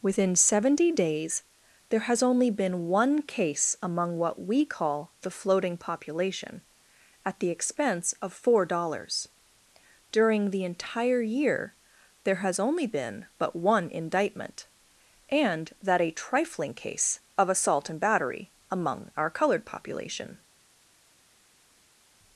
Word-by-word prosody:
Within 195 -2 +2
seventy 265 - +6
days, 160 - 0 0.5
there 225 0 0
has 240 +1 +3
only 250 0 +5
been 185 -5 -2
one 235 - +4
case 180 - +1
among 175 -1 -2
what 170 -1 -2
we 260 +9 +2
call 150 - -4
the 185 - -7
floating 190 -1 0
population, 170 +2 -5 0.6
at 195 0 -5
the 185 - 0
expense 185 - 0
of 195 -2 -7
four 230 -4 +4
dollars. 170 -3 -3 0.8
During 220 -2 +4
the 195 -1 -2
entire 235 +7 -1
year, 235 +6 0 0.5
there 195 -1 +2
has 185 -1 -1
only 285 - +1
been 215 - -6
but - - -2
one 190 -2 +2
indictment, 185 +5 -3 0.6
and 205 - +1
that 180 -2 +3
a 165 -1 +1
trifling 270 - -2
case - - 0 0.2
of 195 -1 +4
assault 180 -6 +2
and 160 -1 -9
battery, 210 0 0 0.2
among 190 +2 -4
our 155 +2 0
colored 305 - +1
population. - - -9
190 Hz, 125 wpm, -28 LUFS, 175-230 Hz, 0.8 s, seventy